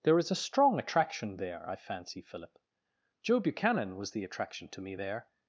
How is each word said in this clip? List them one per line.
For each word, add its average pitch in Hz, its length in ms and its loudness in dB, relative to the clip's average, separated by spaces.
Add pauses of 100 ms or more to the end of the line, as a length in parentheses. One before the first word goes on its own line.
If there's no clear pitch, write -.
There 160 140 6
is 170 140 2
a 196 40 2
strong 269 440 4
attraction - 580 0
there, 90 320 -6
I 95 60 -4
fancy, 95 460 -10
Philip." - 360 -14 (640)
"Joe 240 180 4
Buchanan 160 580 0
was 98 140 -6
the 104 120 -4
attraction - 460 -8
to - 120 -12
me 95 140 -8
there. 98 340 -6 (200)